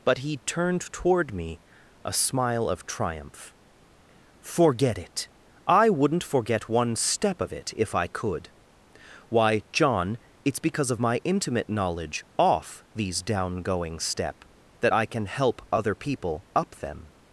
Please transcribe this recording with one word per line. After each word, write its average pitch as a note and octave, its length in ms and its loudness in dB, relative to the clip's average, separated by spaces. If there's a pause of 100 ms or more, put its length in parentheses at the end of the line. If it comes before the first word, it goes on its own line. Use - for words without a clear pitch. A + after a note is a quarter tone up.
But B2+ 160 2
he D3 180 -4
turned F3 540 -2
toward F3 420 2
me E2 280 -6 (420)
a - 100 -6
smile A#2+ 560 0
of F2+ 160 -2
triumph. D#2+ 680 -8 (840)
"Forget C3+ 580 2
it! - 320 -10 (380)
I G#3+ 220 6
wouldn't D3+ 340 2
forget A2+ 480 0
one A#2 260 2
step - 460 -2
of F2 120 -4
it C#2 220 -10
if - 200 0
I F2+ 120 2
could! - 440 -6 (760)
Why, A2 340 4 (100)
John, A2+ 460 2 (260)
it's C#3 140 0
because D3 320 -2
of A2+ 100 -2
my A#2+ 260 0
intimate E3 440 0
knowledge F2 560 -4 (140)
off D3+ 440 2 (120)
these F#2 280 -4
down F2+ 400 -2
going E2+ 360 -4
step - 460 -6 (360)
that G#2 140 4
I A2 140 4
can G#2+ 200 -4
help B2+ 360 0 (100)
other G#2 220 2
people F#2 600 -6
up D#3+ 220 0
them!" D2 380 -12 (200)